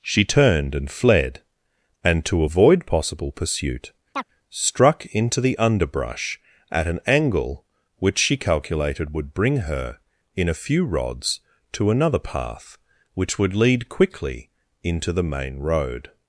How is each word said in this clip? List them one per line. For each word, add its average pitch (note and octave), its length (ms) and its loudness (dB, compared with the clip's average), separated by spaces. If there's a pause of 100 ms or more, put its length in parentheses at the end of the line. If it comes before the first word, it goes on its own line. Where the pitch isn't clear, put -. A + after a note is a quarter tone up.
She - 240 2
turned D#2+ 520 4
and C#2 140 -4
fled, D#2 540 2 (640)
and E2+ 200 2
to E2+ 200 2
avoid G2 440 6
possible D#2 460 -4
pursuit, - 600 -6 (580)
struck - 560 2
into A#2 340 -2
the B2+ 180 0
underbrush D#2+ 800 -2 (320)
at D#2+ 160 0
an E2+ 200 -4
angle G2 580 0 (320)
which G2 220 0
she - 180 0
calculated D2+ 760 -2
would D2 180 -6
bring B2+ 280 0
her C2+ 380 -6 (380)
in F2+ 120 0
a D#2+ 120 -2
few E3 240 0
rods B1+ 560 -4 (320)
to G#2 180 0
another C3 280 2
path - 580 -8 (380)
which - 240 -2
would F#2+ 160 0
lead B2 340 2
quickly - 600 -2 (320)
into E2+ 300 -2
the F2+ 120 -2
main C2+ 340 -6
road. C#2 520 -4 (180)